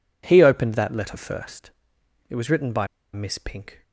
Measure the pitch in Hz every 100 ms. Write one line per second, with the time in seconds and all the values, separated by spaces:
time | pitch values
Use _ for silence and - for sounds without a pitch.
0 | _ _ - 180 147 131 117 110 107 113
1 | 101 - - - - - - _ _ _
2 | _ _ _ 120 117 156 135 110 98 _
3 | _ 101 101 - - 98 101 - _